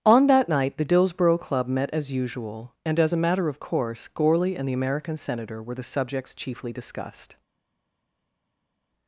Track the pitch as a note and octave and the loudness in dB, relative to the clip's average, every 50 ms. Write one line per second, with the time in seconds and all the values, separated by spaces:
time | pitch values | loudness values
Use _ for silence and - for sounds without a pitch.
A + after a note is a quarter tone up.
0 | _ G#3+ A3+ C4 C#4 C4+ C4+ C4 B3 - D#3+ C#3 C3 C#3 - - D3+ C3+ F3+ F3+ | _ 8 8 8 8 6 6 4 4 2 2 2 2 0 0 -4 0 4 4 4
1 | F#3 F#3 E3+ - F3+ E3+ E3+ E3+ - - C#3 C3 B2+ B2 C3 C3 C3+ - - D#3+ | 4 2 0 2 2 2 2 2 0 -2 -2 -2 0 0 0 -2 -2 -2 -4 -6
2 | C#3+ C3 C3+ B2+ B2+ A#2+ - B2+ A2+ G#2+ G#2+ A2+ A#2 A#2+ _ _ _ D#3+ D#3+ E3 | -4 -4 -4 -4 -4 -4 -6 -8 -8 -8 -10 -10 -12 -16 _ _ _ -2 2 2
3 | D#3+ D#3 E3+ E3 E3 E3 F3+ F#3+ F3 D#3 C3 _ - - - D3+ B2 A2+ A#2 - | 2 2 2 0 0 0 0 0 0 -2 -4 _ -8 -4 -2 -2 -2 -2 -6 -10
4 | - - _ - D3+ D#3 E3 E3+ F3+ F#3 F#3 - C3+ C3+ B2+ B2+ C3 C3 C#3 D3+ | -14 -12 _ 2 4 4 4 4 2 0 -2 -4 -4 -2 -2 -2 -2 -2 -2 -4
5 | - - D#3+ D3+ - - B2+ A#2 A2+ G#2+ A2 A2 A2 A#2+ B2 B2 B2 - - C#3+ | -4 -6 -8 -6 -4 -6 -4 -6 -6 -8 -10 -10 -8 -8 -8 -8 -8 -4 -2 -2
6 | C3 B2 C3+ C3 C3 - - - - C3 A#2+ - - A#2+ A#2 A#2+ - - - - | -2 -2 -4 -6 -6 -8 -14 -10 -8 -8 -8 -8 -8 -8 -8 -8 -12 -10 -10 -10
7 | - - - - - _ - _ _ _ _ _ _ _ _ _ _ _ _ _ | -10 -10 -12 -18 -20 _ -20 _ _ _ _ _ _ _ _ _ _ _ _ _
8 | _ _ _ _ _ _ _ _ _ _ _ _ _ _ _ _ _ _ _ _ | _ _ _ _ _ _ _ _ _ _ _ _ _ _ _ _ _ _ _ _
9 | _ | _